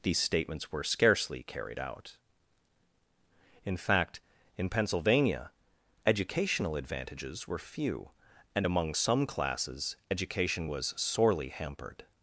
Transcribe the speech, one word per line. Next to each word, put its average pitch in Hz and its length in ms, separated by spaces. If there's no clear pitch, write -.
These 92 160
statements - 520
were 73 120
scarcely - 600
carried 57 360
out - 380
in 95 140
fact; - 440
in 92 120
Pennsylvania 104 800
educational 104 720
advantages 67 720
were 85 120
few, 98 500
and 98 120
among 87 300
some 131 340
classes 67 720
education 90 580
was 71 300
sorely 90 540
hampered. - 540